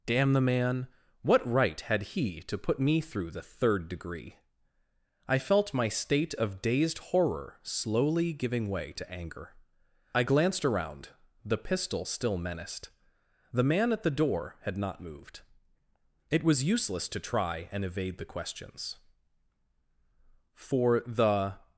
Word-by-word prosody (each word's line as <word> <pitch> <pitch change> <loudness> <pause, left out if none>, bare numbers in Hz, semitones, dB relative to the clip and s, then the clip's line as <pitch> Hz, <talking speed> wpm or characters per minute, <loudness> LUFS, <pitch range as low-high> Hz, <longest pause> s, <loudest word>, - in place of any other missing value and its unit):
Damn 135 +3 +4
the 135 - +5
man! 125 0 +2 0.3
What - - +5
right 120 - +3
had - - 0
he - - -3
to - - -5
put - - -2
me 150 +4 +4
through 105 - -6
the - - -9
third 100 -8 +1
degree? 85 -1 -9 0.9
I 130 - +4
felt 200 +7 +3
my 125 -3 +2
state 145 +8 +1
of 100 -4 -3
dazed 140 +9 +2
horror 165 - 0
slowly 155 +10 +1
giving 125 -6 -2
way 95 -3 -4
to - - -9
anger. 90 -3 -11 0.6
I 125 - +6
glanced 155 +7 +3
around. 80 - -1 0.4
The 110 0 0
pistol 185 -1 -2
still 115 -6 -1
menaced; 85 -1 -7 0.6
the 125 +1 +3
man 205 - +4
at 220 0 -2
the 165 - +4
door 150 +1 0
had 100 -2 -5
not 100 -2 -4
moved. 75 -5 -14 0.9
It 160 +1 +3
was 155 -5 +5
useless 145 - +1
to - - -5
try 85 -1 -2
and 100 0 -3
evade 95 0 -5
the - - -7
questions. - - -8 1.5
"For 125 -3 +2
the 105 -5 +2
120 Hz, 145 wpm, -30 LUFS, 95-150 Hz, 1.5 s, I